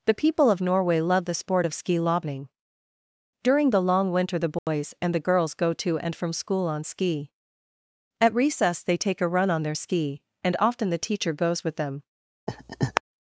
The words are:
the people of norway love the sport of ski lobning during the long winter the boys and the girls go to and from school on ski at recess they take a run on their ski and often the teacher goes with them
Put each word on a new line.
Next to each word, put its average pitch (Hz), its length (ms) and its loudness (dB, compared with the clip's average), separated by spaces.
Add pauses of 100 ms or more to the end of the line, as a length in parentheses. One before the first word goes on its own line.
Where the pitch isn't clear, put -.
the 214 100 2
people 302 340 2
of 185 120 2
norway 180 380 2
love 180 260 0
the 170 100 -4
sport 180 320 -2
of 156 80 -2
ski - 260 -2
lobning 160 480 -2 (960)
during 277 280 4
the 196 100 4
long 185 320 2
winter 180 260 0
the 165 80 0
boys 156 540 -4
and 175 120 0
the 170 60 0
girls 175 340 0
go 170 200 0
to 165 260 -2
and 170 160 -4
from 170 160 -4
school 190 360 -2
on 151 180 -4
ski 156 480 -4 (880)
at 226 140 4
recess 233 500 2
they 175 120 2
take 185 240 -2
a 185 60 2
run 180 240 2
on 160 140 0
their 151 100 -2
ski 151 480 -2 (240)
and 180 160 2
often 220 300 0
the 170 80 0
teacher 196 340 -2
goes 170 320 -2
with 156 120 -2
them 143 260 -6 (1200)